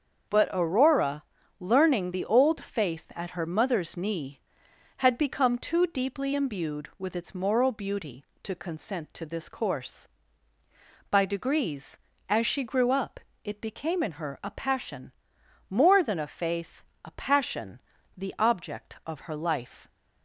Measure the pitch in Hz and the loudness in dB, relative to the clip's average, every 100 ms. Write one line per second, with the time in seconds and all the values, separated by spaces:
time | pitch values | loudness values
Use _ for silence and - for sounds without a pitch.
0 | _ _ _ 208 208 185 165 190 302 269 | _ _ _ 4 4 2 2 6 6 6
1 | 143 147 _ _ _ _ 180 247 320 240 | 2 -2 _ _ _ _ 2 4 6 4
2 | 180 185 165 233 294 320 - - 196 165 | 0 -4 4 6 6 2 -4 -2 0 -2
3 | - - 175 175 165 190 247 226 170 170 | -10 -8 -6 -4 -2 0 2 2 0 -4
4 | 202 190 135 139 _ _ _ _ _ - | -4 -2 -6 -12 _ _ _ _ _ 2
5 | 254 240 285 - 254 240 - 339 349 269 | 2 2 -2 2 2 2 0 2 2 0
6 | 254 269 277 277 277 202 156 147 147 _ | -4 -4 -2 0 -2 -2 -4 -4 -8 _
7 | 185 180 - 180 190 226 262 220 196 202 | -6 -6 -8 -4 0 2 0 -2 -4 -4
8 | 156 120 _ _ - 180 - 160 - 185 | -6 -12 _ _ -8 -6 -6 -8 -6 -8
9 | 151 - 151 165 - - 208 143 - - | -8 -10 -6 -6 -8 -4 -2 -2 -6 -18
10 | - _ _ _ _ _ _ _ - - | -20 _ _ _ _ _ _ _ -20 -20
11 | _ 196 190 196 254 311 208 139 - - | _ 2 2 -2 0 0 -2 -4 -10 -20
12 | _ _ - 220 226 - 247 262 247 269 | _ _ -2 0 0 -2 -2 0 2 2
13 | 208 - _ _ - 208 220 - 302 370 | -2 -8 _ _ -10 -6 -8 -6 -2 0
14 | 226 143 151 - 202 - 269 262 - 131 | -2 -4 -8 -6 -10 -6 -2 -2 -4 -12
15 | 131 _ _ _ _ _ _ 190 330 392 | -12 _ _ _ _ _ _ 4 6 6
16 | 277 175 151 - 170 170 170 - - _ | 4 -2 -4 -4 -2 -2 -6 -18 -20 _
17 | - - - 285 - 143 98 107 _ _ | -16 -10 0 0 0 -6 -8 -14 _ _
18 | _ - 190 - 220 208 - 113 _ - | _ -8 -8 0 2 2 -4 -10 _ -14
19 | - 151 - 151 170 147 123 - - _ | -10 -10 -8 -4 -2 -2 -4 -20 -20 _
20 | _ _ | _ _